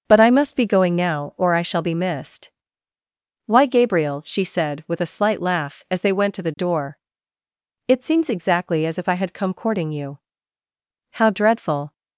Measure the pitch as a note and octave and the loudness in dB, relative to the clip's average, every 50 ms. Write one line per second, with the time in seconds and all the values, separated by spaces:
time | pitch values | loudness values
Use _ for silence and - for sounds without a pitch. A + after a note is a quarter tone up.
0 | _ _ G#3+ G#3+ A3+ A#3 B3 C4+ D4 - - - A#3+ G3+ G#3 G3 F#3 F3 F3 F3 | _ _ 6 8 8 6 6 4 2 0 0 -2 0 2 4 2 4 2 2 0
1 | F3+ F3+ D#3 D3 D3 - _ - F#3+ F3+ E3+ E3+ E3+ - - E3+ D#3+ E3+ E3 E3+ | 0 0 -2 -4 -6 -10 _ -2 0 2 2 0 0 -2 -4 -2 -2 -2 -2 -2
2 | F3+ F#3 D#3+ C3 C#3 - - - - - _ _ _ _ _ _ _ _ _ _ | -2 -4 -4 -6 -8 -12 -14 -14 -18 -20 _ _ _ _ _ _ _ _ _ _
3 | _ _ _ _ _ _ _ _ _ - G#3 B3 C#4+ B3+ A#3+ A#3+ A#3+ A#3 G3 E3+ | _ _ _ _ _ _ _ _ _ 2 4 4 4 4 4 2 2 4 2 0
4 | D3+ D3 C#3+ C#3+ - - - - F#3 - - F3+ D#3+ D3 D3 D#3 - - E3+ - | 0 0 -4 -6 -8 -4 -4 -2 -2 -2 -2 -2 -2 -2 -4 -8 -6 -8 -4 -4
5 | F3 - - - G3+ G#3+ G#3+ - E3 F3+ F3+ E3 D3 C#3 - - _ _ F#3 F3+ | -4 -6 -2 -2 -2 -2 0 -2 -2 -2 -2 -2 -4 -6 -10 -18 _ _ -6 -2
6 | - G3+ F#3+ F#3+ G3+ G3+ - - E3+ E3 D3 - F3+ F3+ F3 D#3 C#3 C#3 C#3+ _ | 0 -2 0 0 0 -2 -2 -4 -6 -6 -4 -4 -4 -2 -2 -2 -4 -6 -12 _
7 | _ _ _ _ _ _ _ _ _ _ _ _ _ _ _ _ _ - C4 B3+ | _ _ _ _ _ _ _ _ _ _ _ _ _ _ _ _ _ 0 0 0
8 | - - D#4 E4 D#4+ - A3+ F3 - G3 F3 F3 - - E3+ D#3 D#3 D#3+ D#3+ - | 2 0 0 0 0 0 -4 -4 -2 -2 -2 -2 -2 -2 -2 -2 -2 -2 -4 -4
9 | E3+ - F3+ F3+ G3 F3 _ - G#3 F#3 F#3 - - A3+ A3 G3 D#3+ D#3 D3+ D3 | -2 -2 -2 -2 -4 -8 _ -6 -4 -4 -4 -4 -4 -4 -2 -2 -4 -4 -6 -8
10 | C#3+ C#3 C#3 _ _ _ _ _ _ _ _ _ _ _ _ _ _ _ _ _ | -8 -10 -12 _ _ _ _ _ _ _ _ _ _ _ _ _ _ _ _ _
11 | _ _ _ - A3 A3 F#3+ - G#3 G#3+ A#3 A3+ - - D3+ C#3+ D3 D3 _ _ | _ _ _ 0 0 0 2 2 2 2 2 2 -2 -4 -4 -4 -4 -8 _ _
12 | _ _ _ | _ _ _